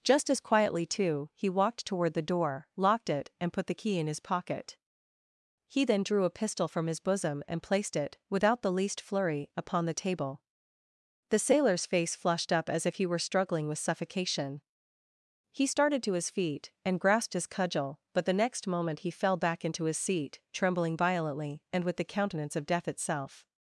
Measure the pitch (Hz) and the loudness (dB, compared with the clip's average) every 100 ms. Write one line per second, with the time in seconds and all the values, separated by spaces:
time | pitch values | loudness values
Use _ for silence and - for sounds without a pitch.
0 | - 277 - 269 - 214 208 170 170 - | 6 4 4 0 4 4 4 0 -4 0
1 | 185 147 147 _ 196 185 202 - - 185 | 0 0 -4 _ -2 2 0 0 -6 0
2 | 170 165 156 180 156 135 - - 190 226 | 0 0 0 0 0 -2 -10 0 2 2
3 | - 147 - _ 175 196 - 175 220 185 | 0 -4 -4 _ -4 -4 -4 -4 -2 0
4 | 156 151 - 180 - 135 - - _ _ | -2 -4 -4 -6 -4 -6 -8 -20 _ _
5 | _ _ _ _ _ _ _ 269 254 202 | _ _ _ _ _ _ _ 0 4 2
6 | 190 208 180 - 220 - 165 170 160 160 | 4 2 2 0 -6 -2 -2 0 -2 -2
7 | 185 196 160 143 - 165 - 196 208 165 | -2 0 -2 -4 -6 -8 -2 -2 0 -2
8 | 143 - _ 196 208 240 202 185 196 - | -4 -8 _ 2 2 2 0 0 -2 -4
9 | - 196 185 147 143 - - 175 165 156 | -4 -2 0 -2 -4 -10 -2 -2 0 -2
10 | 190 175 139 135 _ _ _ _ _ _ | -4 -2 -4 -6 _ _ _ _ _ _
11 | _ _ _ 214 - 277 269 180 - 180 | _ _ _ 0 4 6 6 2 0 0
12 | 170 - 185 170 - 170 - 165 175 - | 0 -2 0 0 0 0 0 0 -2 0
13 | 180 175 - 190 190 165 151 151 - 165 | -2 0 0 0 0 -2 -2 -2 -4 -4
14 | 170 190 185 - 139 143 _ _ _ _ | -4 -4 -4 -2 -4 -8 _ _ _ _
15 | _ _ _ _ _ - 269 - 294 285 | _ _ _ _ _ -2 0 4 4 4
16 | 214 180 - - 170 143 - _ 190 185 | 2 0 0 -2 -2 -2 -10 _ -2 2
17 | 196 220 - 180 - - 180 160 139 143 | 4 2 0 -6 -4 -2 -2 0 -4 -8
18 | _ 185 175 190 240 - - 175 170 151 | _ -2 2 2 0 -2 -2 -2 -2 -2
19 | 175 - 196 180 175 165 165 156 160 156 | -6 -2 0 2 0 -2 -4 -2 -2 -2
20 | - 180 139 - _ - 185 175 165 160 | -2 -2 -2 -10 _ -2 0 2 0 0
21 | 175 180 156 139 147 147 _ 185 180 175 | 0 2 -2 -4 -6 -8 _ -2 -2 -2
22 | 175 208 202 160 147 - 147 175 - 143 | -4 -2 -2 -2 -4 -4 -2 -2 -2 -6
23 | - 151 135 - _ _ | -4 -4 -4 -12 _ _